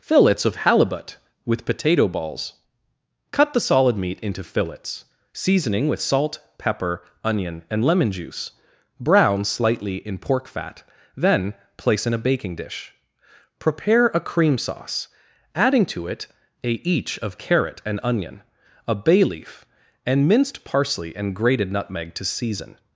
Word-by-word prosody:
FILLETS 310 - +5
OF - - +1
HALIBUT - - +2 0.3
WITH - - -1
POTATO - - +3
BALLS - - -5 0.8
Cut 295 +1 +3
the 245 - +3
solid 130 - +4
meat 95 -2 -4
into 95 -3 -5
fillets, 80 - -5 0.3
seasoning 150 - +1
with 150 - -1
salt, 150 +3 0 0.2
pepper, 95 -5 -3 0.2
onion 90 -7 -2
and 110 +2 0
lemon 165 - +4
juice. 90 -3 -7 0.5
Brown 100 0 +5
slightly 110 -3 0
in 100 -1 -7
pork 130 +5 -2
fat, - - -9 0.3
then 95 +2 +2 0.2
place 105 +2 +1
in 120 - +1
a 115 - -6
baking 125 -9 -1
dish. - - -9 0.6
Prepare 210 +10 +4
a 170 -7 0
Cream 160 -4 +2
Sauce, - - -5 0.5
adding 235 - +4
to 85 - -6
it - - -6 0.4
a 120 -1 -1
each 175 -6 -1
of 105 -4 -6
carrot - - +1
and 105 -1 -3
onion, 115 -8 -3 0.5
a 115 - +1
bay 165 - +5
leaf, 80 - -6 0.4
and 140 +3 +3
minced 270 - +3
parsley 140 -13 -1
and 100 0 -4
grated 110 -2 +2
nutmeg 95 -4 -5
to 95 - -6
season. 105 +3 -4
115 Hz, 145 wpm, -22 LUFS, 100-150 Hz, 0.8 s, FILLETS